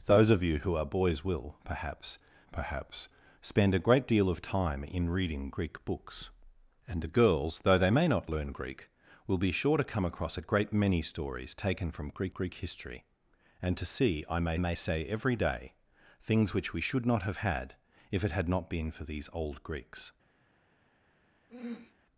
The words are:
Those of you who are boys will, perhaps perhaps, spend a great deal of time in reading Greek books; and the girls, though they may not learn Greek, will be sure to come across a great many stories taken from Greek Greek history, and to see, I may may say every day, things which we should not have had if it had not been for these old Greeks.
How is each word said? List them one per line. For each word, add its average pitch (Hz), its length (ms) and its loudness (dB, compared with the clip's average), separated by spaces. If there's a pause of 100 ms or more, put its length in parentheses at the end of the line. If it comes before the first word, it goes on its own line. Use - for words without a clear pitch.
Those 107 240 8
of 95 100 6
you 82 160 2
who 82 200 -2
are 78 80 0
boys 85 380 0
will, 76 400 -4
perhaps - 540 -8 (340)
perhaps, - 580 -8 (340)
spend 101 320 4
a 95 60 4
great 120 280 4
deal 104 220 4
of 85 140 -2
time 76 420 -2
in 87 240 -2
reading 78 400 -2
Greek - 380 -6
books; - 420 -8 (580)
and 82 140 -4
the 80 60 -4
girls, 82 540 4
though 92 180 6
they 92 100 6
may 147 180 4
not 107 220 0
learn 73 240 -4
Greek, - 380 -10 (360)
will 95 120 0
be 92 120 2
sure 147 280 2
to - 140 -4
come 98 120 0
across - 320 -4
a 80 60 -6
great 104 280 0
many 101 300 2
stories 65 540 -8
taken 90 360 -4
from 73 200 -8
Greek - 240 -6
Greek 92 240 -6
history, - 500 -10 (560)
and 90 160 0
to - 80 -6
see, 90 460 2
I 85 100 0
may 82 180 0
may 87 160 0
say 80 320 -2
every 113 320 -2
day, 73 380 -2 (440)
things 110 360 2
which - 180 -2
we 85 80 -4
should 120 240 -2
not 117 200 2
have 92 140 -4
had 67 380 -2 (380)
if 95 100 0
it 104 80 0
had 90 160 0
not 90 240 0
been 80 220 -2
for - 100 -12
these 76 300 -8
old 76 320 -6
Greeks. - 480 -12 (2000)